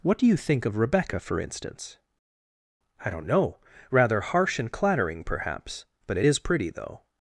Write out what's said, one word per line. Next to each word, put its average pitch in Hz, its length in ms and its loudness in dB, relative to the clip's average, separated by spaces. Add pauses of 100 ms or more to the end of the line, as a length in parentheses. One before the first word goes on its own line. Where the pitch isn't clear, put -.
What 190 180 2
do 254 80 4
you 214 120 6
think 135 280 0
of 104 120 -2
Rebecca, 120 420 0
for 85 200 -2
instance?"" - 580 -10 (1040)
I 104 60 -4
don't 80 180 -8
know. 135 300 0 (340)
Rather 117 300 4
harsh - 380 0
and 117 120 -4
clattering, 95 540 0
perhaps, - 600 -6 (220)
but 95 100 -2
it 107 100 4
is 143 160 4
pretty, 127 300 -2
though." - 340 -12 (200)